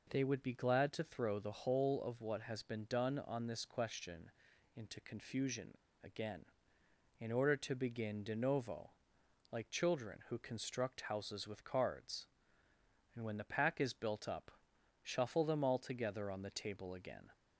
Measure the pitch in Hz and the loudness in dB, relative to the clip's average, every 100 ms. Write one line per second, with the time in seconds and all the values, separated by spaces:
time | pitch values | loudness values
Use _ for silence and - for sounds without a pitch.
0 | - 135 135 135 131 123 127 127 143 - | -2 0 2 2 0 0 4 6 4 0
1 | 165 - 113 104 104 107 - 131 139 139 | -4 0 0 2 -2 -2 2 4 4 2
2 | - 120 110 107 113 113 - 110 107 120 | 0 -4 -4 -4 -2 -6 -4 -6 0 2
3 | 127 143 - 117 117 113 - - 113 - | 2 0 -2 -2 -2 -4 -4 -2 -2 -2
4 | - 85 85 _ - - _ - 107 - | -8 -10 -12 _ -20 -20 _ -12 -10 -10
5 | - 110 - 131 135 110 85 - _ _ | -8 -10 -4 0 0 -2 -8 -16 _ _
6 | - - 110 92 - _ _ _ _ _ | -12 -4 -4 -4 -12 _ _ _ _ _
7 | _ _ 113 120 143 139 - 131 127 117 | _ _ 0 4 6 4 2 0 0 0
8 | 107 104 104 110 131 139 113 82 - _ | -2 -2 -2 2 4 2 0 -8 -8 _
9 | _ _ _ _ _ 117 110 - 175 165 | _ _ _ _ _ -6 -4 2 4 4
10 | 107 - - 120 - 113 - - 127 - | -2 -10 -6 -6 -4 -6 -4 0 0 -2
11 | - 107 - 101 104 107 - 131 113 69 | -2 -2 -2 -6 -6 -8 0 4 4 2
12 | - - - _ _ _ _ _ _ _ | -8 -8 -10 _ _ _ _ _ _ _
13 | _ 117 110 104 104 - 151 - 131 - | _ -6 -4 -2 -2 2 2 4 -2 0
14 | 110 104 - 85 - - _ _ _ _ | -2 -2 -4 -6 -8 -20 _ _ _ _
15 | - - 123 165 156 156 135 127 - 123 | -6 0 2 4 4 4 4 4 0 0
16 | 113 104 101 95 98 - 110 92 92 92 | 0 0 -4 -2 -4 -4 -4 -4 -6 -6
17 | 92 50 87 - _ | -10 -12 -16 -20 _